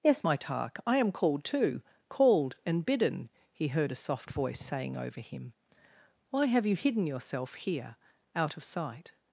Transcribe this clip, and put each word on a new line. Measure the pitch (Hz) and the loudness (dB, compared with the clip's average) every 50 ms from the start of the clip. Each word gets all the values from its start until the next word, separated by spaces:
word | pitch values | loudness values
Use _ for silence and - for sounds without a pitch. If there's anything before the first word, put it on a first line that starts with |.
| - | 6
"Yes, | 302 269 - | 4 4 4
my | - 165 147 | 2 0 0
tark, | 139 - - 131 123 120 113 _ - - | 0 -2 -4 -4 -4 -4 -6 _ -6 0
I | 233 247 277 | 2 2 4
am | 240 208 | 2 2
called, | 180 - - 160 143 143 | 2 2 2 2 2 2
too, | - - - 285 240 151 - 135 - _ _ _ _ _ | -2 -4 0 2 2 2 0 -4 -10 _ _ _ _ _
called | - - 269 254 214 165 139 131 - _ _ | 2 6 6 6 8 6 2 -2 -6 _ _
and | 175 165 170 165 | 0 0 0 2
bidden," | - 277 247 220 147 - 95 - - _ _ _ _ | 0 2 2 2 0 0 -4 -10 -12 _ _ _ _
he | _ _ 160 | _ _ -4
heard | 143 127 165 151 135 | 0 0 0 0 0
a | 131 - - | -2 -6 -4
soft | - 143 - - - | -4 -4 -6 -6 -8
voice | - - 135 127 123 - | -4 -2 -2 -2 -2 -6
saying | - - 143 135 131 131 131 | -8 -6 -4 -4 -4 -4 -6
over | 127 123 123 - - | -6 -6 -8 -8 -12
him. | 110 - 139 131 127 123 - _ _ _ _ _ - _ _ - - _ _ _ _ _ | -12 -12 -12 -12 -12 -12 -16 _ _ _ _ _ -20 _ _ -20 -20 _ _ _ _ _
"Why | - 269 294 | -2 0 2
have | 254 233 247 202 | 4 4 4 4
you | 214 202 | 4 0
hidden | 165 - 285 233 226 185 | 2 2 0 2 2 0
yourself | 151 135 127 - - - 127 127 - - | 0 -2 -6 -6 -4 -4 -4 -4 -6 -8
here, | - - 190 175 135 110 117 113 _ _ _ _ _ _ _ _ | -6 -4 -4 -2 -2 -4 -10 -16 _ _ _ _ _ _ _ _
out | 170 160 147 - | -2 -2 -2 -2
of | 156 | -10
sight? | - - - 180 160 127 113 135 - - _ _ _ _ | -12 -8 -6 -6 -6 -6 -8 -12 -16 -20 _ _ _ _